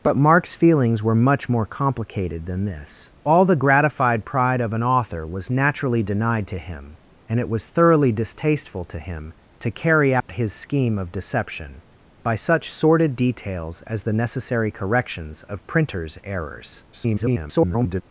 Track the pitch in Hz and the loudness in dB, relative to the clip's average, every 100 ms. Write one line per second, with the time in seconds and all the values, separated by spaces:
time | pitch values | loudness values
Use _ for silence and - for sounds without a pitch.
0 | 151 113 147 170 - - 170 156 120 113 | 0 4 6 4 2 4 6 6 4 2
1 | 110 113 127 139 - 120 101 - 139 123 | 2 4 4 2 0 -2 -2 -2 -2 -2
2 | 110 107 90 82 82 92 101 80 71 - | -6 -6 -6 -6 -6 -4 -4 -6 -12 -14
3 | - _ 147 170 185 165 139 139 147 - | -16 _ 2 4 4 4 4 4 4 2
4 | 127 117 - 135 127 127 113 110 120 127 | 0 0 -2 0 0 0 -2 -2 0 0
5 | 117 85 78 95 92 127 143 143 135 117 | 0 -6 -6 -8 -4 0 0 0 -2 0
6 | 101 101 113 113 95 92 90 78 69 80 | 0 0 0 -2 -4 -8 -10 -14 -14 -20
7 | _ _ - 113 90 110 - - 170 160 | _ _ -4 -2 -2 -4 -2 4 6 6
8 | 139 107 110 - 156 147 - 95 85 85 | 4 2 -4 -2 0 0 -4 -10 -10 -10
9 | 82 80 78 - _ _ 120 - 165 160 | -10 -10 -12 -16 _ _ -6 -2 2 4
10 | 139 127 - - 113 - - 143 123 104 | 4 2 -2 -4 -4 -4 -2 0 0 0
11 | 87 95 - 123 104 - 76 67 _ _ | -4 -6 -4 -4 -4 -10 -14 -16 _ _
12 | _ _ 117 113 - 160 - - 156 160 | _ _ -4 -2 2 0 0 2 4 6
13 | 160 123 127 120 101 90 80 85 - 110 | 4 2 0 0 -8 -6 -8 -10 -8 -4
14 | 110 107 117 127 - 120 110 - 95 120 | -2 0 0 -4 -2 0 -2 -2 0 0
15 | - - 78 78 - 101 - 165 151 95 | 0 -10 -10 -12 -12 -12 -2 0 0 -2
16 | 80 - 98 98 73 60 - - - - | -8 -10 -8 -6 -6 -10 -14 -16 -18 -6
17 | 120 104 120 117 76 - 90 104 123 92 | -2 0 0 -2 -2 0 0 0 -2 -4
18 | _ | _